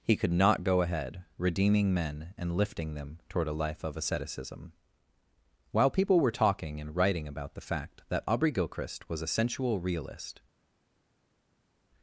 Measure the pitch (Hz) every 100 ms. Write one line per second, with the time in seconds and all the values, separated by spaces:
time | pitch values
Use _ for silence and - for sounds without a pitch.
0 | - 104 98 87 98 - 95 92 87 82
1 | 65 90 - - 90 87 101 104 101 90
2 | 78 73 82 - 87 87 101 - 80 76
3 | 71 80 _ 92 76 78 78 76 80 76
4 | - 85 - - 65 - - _ _ _
5 | _ _ _ _ _ _ _ 107 135 -
6 | 196 180 131 - 107 95 78 76 76 80
7 | 95 85 76 71 71 - - 80 73 -
8 | _ 90 - 120 156 110 82 - 69 -
9 | - 80 80 - 120 - 127 101 90 85
10 | 67 - - - _ _ _ _ _ _
11 | _ _ _ _ _ _ _ _ _ _